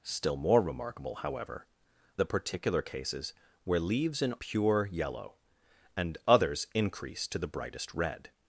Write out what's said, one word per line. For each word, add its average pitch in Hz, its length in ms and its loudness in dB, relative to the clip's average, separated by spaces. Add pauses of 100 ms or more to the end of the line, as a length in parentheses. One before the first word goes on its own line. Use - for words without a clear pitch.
Still - 320 -2
more 85 260 6
remarkable, 104 540 -6
however, 135 500 -8 (520)
the 95 80 2
particular 92 580 0
cases 69 500 -8 (320)
where 87 160 4
leaves 139 420 0
in 123 160 0
pure 107 520 2
yellow, 67 440 -6 (640)
and 87 300 -2
others 90 480 6
increase 101 540 -2
to - 100 -4
the 82 80 -2
brightest 62 480 -8
red. 76 360 -2 (180)